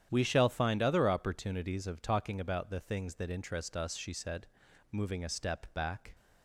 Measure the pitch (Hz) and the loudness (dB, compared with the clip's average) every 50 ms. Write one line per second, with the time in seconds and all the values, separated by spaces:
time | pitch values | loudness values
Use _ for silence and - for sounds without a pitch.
0 | _ _ 120 123 127 - - 135 127 120 - - 123 113 110 104 110 131 156 180 | _ _ 2 2 2 6 6 6 6 6 6 2 2 2 4 4 2 4 4 6
1 | 139 101 92 90 - 98 90 - - 104 92 92 85 95 92 98 92 98 85 80 | 6 4 4 2 0 -2 -4 -2 -4 -4 -2 -2 -2 -2 -4 -2 -4 -6 -6 -6
2 | - - 107 104 - - 101 95 90 87 92 87 - - 98 87 - - 107 98 | 0 0 0 0 0 -2 -4 -4 -2 -2 -2 -2 -2 -4 -6 -8 -4 -4 -4 -4
3 | 92 87 85 - 92 85 90 92 95 - 90 85 82 - - 87 82 82 - - | -4 -6 -6 -6 -4 -4 -4 -6 -4 -4 -6 -6 -6 -4 -4 -4 -4 -4 -4 -8
4 | - - 87 - - 85 85 87 - - _ _ - - - - _ _ - 104 | -6 -6 -8 -6 -6 -6 -6 -6 -8 -14 _ _ -20 -20 -20 -20 _ _ -4 -2
5 | 104 92 95 90 85 82 - - - 90 82 - - - - 82 80 80 92 - | -2 -2 -2 -4 -2 -4 -4 -4 -2 -4 -4 -4 -8 -8 -4 -4 -4 -2 -4 -6
6 | _ - - _ _ _ _ _ | _ -20 -20 _ _ _ _ _